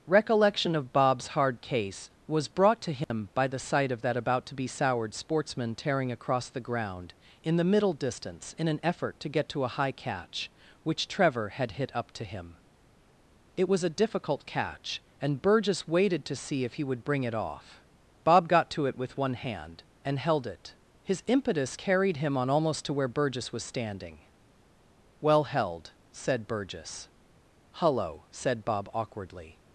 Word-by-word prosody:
Recollection 205 -2 +6
of 135 -5 -2
Bob's 130 -3 +5
hard 135 -6 +1
case 95 -4 -3 0.2
was 155 -2 0
brought 200 - +5
to 170 - -3
him 120 -9 -5
by 130 +1 +4
the 130 0 -6
sight 140 0 +1
of 120 -3 -4
that 120 0 0
about 125 +1 0
to 140 - -11
be 135 -1 -4
soured 125 -5 0
sportsman 140 -7 -3
tearing 135 -3 -1
across 125 +1 -2
the 135 - -7
ground 105 -8 -5 0.3
in 160 +1 +2
the 170 - +4
middle 200 +1 +4
distance 120 - -7
in 160 - -2
an 155 -2 0
effort 170 +2 -2
to 160 - -6
get 150 0 0
to 140 - -2
a 125 - -1
high 140 -2 0
catch - - -6 0.3
which 160 -1 -1
Trevor 135 - +3
had 125 +4 -4
hit 130 -2 -5
up 120 - -4
to 115 - -8
him. 85 -6 -12 1.0
It 185 +1 +2
was 195 -2 +3
a 180 - +2
difficult 185 - -1
catch, - - -4 0.2
and 140 -1 -1
Burgess 200 -3 +4
waited 170 -2 +3
to 140 - -4
see 135 0 -3
if 120 - -5
he 155 - -3
would 130 -4 -4
bring 145 -3 0
it 115 -1 -3
off. 110 - -7 0.4
Bob 165 +1 +8
got 165 -2 +6
to 150 -4 -1
it 130 - -2
with 130 +1 -7
one 135 -2 0
hand, 85 - -9 0.2
and 140 0 -2
held 150 -2 +1
it. - - -12 0.3
His 190 -4 -2
impetus 230 - +2
carried 190 -3 +2
him 140 -2 0
on 125 +1 +1
almost 155 +1 +2
to 150 - -2
where 140 -2 +1
Burgess 130 -2 -1
was 120 - -5
standing. 95 - -8 0.9
"Well 150 0 +6
held," 85 - -3 0.2
said 115 -5 -2
Burgess. 100 -4 -7 0.7
"Hullo," - - +1
said 120 -6 -2
Bob 100 -2 -2
awkwardly. 95 -7 -8
135 Hz, 180 wpm, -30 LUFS, 120-160 Hz, 1.0 s, Bob